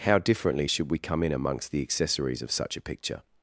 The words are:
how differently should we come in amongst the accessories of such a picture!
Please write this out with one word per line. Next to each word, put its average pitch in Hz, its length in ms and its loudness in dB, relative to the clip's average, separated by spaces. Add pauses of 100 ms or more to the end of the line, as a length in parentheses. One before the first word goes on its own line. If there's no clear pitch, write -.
how 101 160 6
differently 80 500 2
should 73 240 -2
we 80 100 2
come 82 260 0
in 78 80 0
amongst 67 400 -2
the 73 80 0
accessories 65 600 -2
of 60 120 -6
such - 240 -4
a - 40 -10
picture! - 400 -8 (220)